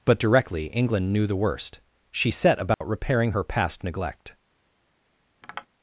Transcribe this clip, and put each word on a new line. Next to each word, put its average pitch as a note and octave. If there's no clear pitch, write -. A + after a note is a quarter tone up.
But A#2+
directly G#2+
England G2+
knew G#2+
the G2+
worst, F#2+
she -
set D#3
about -
repairing A#2
her G2+
past -
neglect. F2